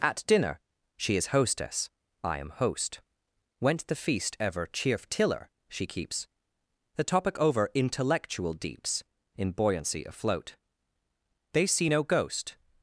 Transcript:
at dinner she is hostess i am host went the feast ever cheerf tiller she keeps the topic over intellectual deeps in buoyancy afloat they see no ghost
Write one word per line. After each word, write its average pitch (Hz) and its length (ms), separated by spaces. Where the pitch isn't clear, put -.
at - 240
dinner 131 340
she - 180
is 90 120
hostess - 600
i 80 160
am 71 100
host - 520
went 151 280
the 156 80
feast - 440
ever 87 320
cheerf - 380
tiller 180 400
she - 180
keeps - 400
the 151 80
topic 185 340
over 127 360
intellectual 127 800
deeps - 500
in 95 160
buoyancy 90 520
afloat - 520
they 170 140
see 170 240
no 151 140
ghost - 540